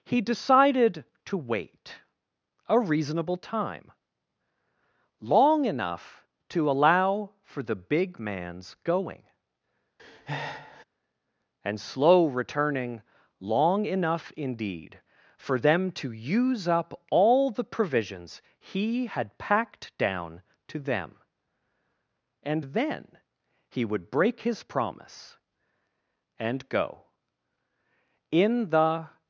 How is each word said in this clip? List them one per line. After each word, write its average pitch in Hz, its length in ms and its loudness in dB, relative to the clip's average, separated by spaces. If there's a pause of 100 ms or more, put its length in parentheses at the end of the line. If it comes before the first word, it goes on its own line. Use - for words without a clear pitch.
He 240 180 2
decided 240 840 4 (200)
to 202 120 -4
wait 117 600 -6 (680)
a 226 120 4
reasonable 160 580 0
time, 160 540 -8 (1300)
long 269 460 4
enough 107 600 -6 (240)
to 156 200 0
allow 185 600 2 (100)
for - 220 -10
the 110 120 -2
big 156 440 -2
man's 92 680 -8
going, 170 400 -4 (2500)
and 104 160 -4
slow 165 480 4
returning 127 760 -4 (380)
long 151 460 0
enough 165 500 -2
indeed 110 680 -6 (360)
for 131 220 -2
them 170 320 4
to 139 200 -8
use 185 560 -2
up 170 340 -2 (100)
all 240 400 4
the 220 140 -4
provisions 107 760 -2 (180)
he 226 480 -4
had 127 320 -6
packed - 600 -2
down 90 440 -2 (260)
to 151 120 -10
them, 117 360 -4 (1300)
and 151 220 -4
then 151 560 -6 (520)
he 123 160 -2
would 101 260 -4
break 185 300 0
his 233 220 -4
promise - 760 -8 (1000)
and 120 300 -4
go. - 340 -2 (1300)
In 214 380 4
the 160 420 2 (180)